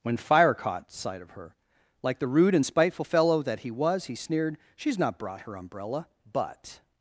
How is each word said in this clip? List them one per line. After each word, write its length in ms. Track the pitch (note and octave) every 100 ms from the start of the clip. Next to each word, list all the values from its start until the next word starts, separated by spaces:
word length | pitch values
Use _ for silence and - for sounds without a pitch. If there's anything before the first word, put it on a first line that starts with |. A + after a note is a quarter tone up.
When 140 | A#2+ A#2
Fire 380 | - D3+ E3+
caught 360 | A#2+ G#2+ F2+ -
sight 300 | - A2+ F#2
of 100 | F2
her, 240 | - E2 _ _ _ _ _
like 160 | B2+ B2+
the 100 | C3
rude 280 | C#3+ F#3
and 100 | F#3
spiteful 420 | C3 - F3 -
fellow 380 | D#3 E3+ E3 D#3+
that 200 | C3+ A2
he 100 | B2
was, 340 | A2+ D#3 F#3+
he 100 | -
sneered: 440 | A#2+ - D#3+ D#3+ D3+ _
"She's 240 | _ D4+ G#3
not 200 | C3+ -
brought 220 | G2+ G2
her 160 | - G2
umbrella!" 500 | F2+ G2+ G#2 C#3 E3 _ _
But 500 | C3 F#2 - - - _ _